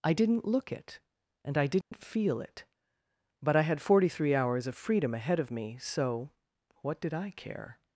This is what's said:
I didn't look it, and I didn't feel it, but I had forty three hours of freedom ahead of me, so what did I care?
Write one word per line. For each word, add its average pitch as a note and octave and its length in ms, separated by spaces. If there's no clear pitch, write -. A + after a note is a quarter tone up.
I D#3+ 100
didn't A3 340
look B3 240
it, - 280
and C#3+ 120
I C#3+ 100
didn't F#3 280
feel G3 460
it, - 220
but D3 160
I D#3 60
had D#3 180
forty G3 300
three D3 240
hours B2 320
of B2+ 80
freedom F3 400
ahead B2+ 260
of C3 120
me, A2+ 260
so B2+ 540
what D3 180
did D#3 140
I F3+ 160
care? - 520